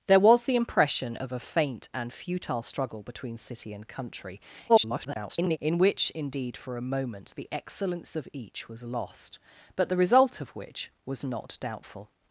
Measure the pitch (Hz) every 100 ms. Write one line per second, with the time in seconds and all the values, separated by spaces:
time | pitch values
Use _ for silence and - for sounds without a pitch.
0 | - 190 208 240 - 247 240 - 147 -
1 | 120 117 123 127 - 170 147 120 - 131
2 | 120 - - 180 - 123 113 - 131 110
3 | 110 - 123 117 - 117 110 104 107 -
4 | 123 - 95 92 - - - 220 202 -
5 | 139 135 104 - 165 160 151 170 190 -
6 | - 160 143 139 123 - - 123 123 135
7 | 131 101 92 - - 147 - - 190 175
8 | - 160 135 143 117 - - 117 120 123
9 | 95 - - - _ - - - - 180
10 | 180 254 262 - 135 107 - - - _
11 | - 135 139 117 - - 123 113 - 98
12 | 104 _ _